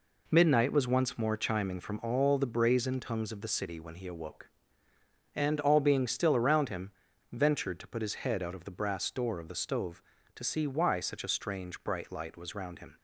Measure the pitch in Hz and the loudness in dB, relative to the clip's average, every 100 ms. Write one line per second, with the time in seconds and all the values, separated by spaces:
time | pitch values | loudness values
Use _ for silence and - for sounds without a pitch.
0 | _ _ _ 160 170 123 127 147 127 127 | _ _ _ 6 6 6 4 2 4 2
1 | 127 - 110 107 - 107 98 92 - 104 | 2 0 0 0 0 0 0 -2 -4 -6
2 | 117 127 139 139 135 120 117 127 123 131 | -2 2 2 2 2 2 4 4 2 -4
3 | - 113 110 104 110 - 87 82 82 82 | -2 -4 -2 -6 -6 -4 -4 -6 -10 -10
4 | 92 85 78 - - _ _ _ _ _ | -8 -6 -8 -10 -20 _ _ _ _ _
5 | _ _ _ - 147 151 143 151 143 135 | _ _ _ -2 0 2 4 6 6 4
6 | 127 - 165 127 127 156 143 90 95 _ | 2 2 2 4 4 2 2 -4 -8 _
7 | _ _ _ - 151 143 - 87 - 117 | _ _ _ 0 2 2 -2 -6 -6 -4
8 | 107 - 135 101 87 87 90 90 104 95 | -4 -2 -2 0 -2 -6 -10 -4 -2 -2
9 | - - 120 90 82 90 - 131 92 85 | -4 -2 -2 -2 -6 -8 -4 -2 -2 -6
10 | _ _ _ - - 160 151 135 170 92 | _ _ _ -8 -4 -2 -2 0 2 2
11 | - - - - - 95 90 - - 90 | -2 -6 -4 -4 -4 -4 -6 -6 -4 -4
12 | - 85 82 85 87 104 92 82 78 - | -4 -6 -8 -8 -10 -8 -8 -10 -14 -16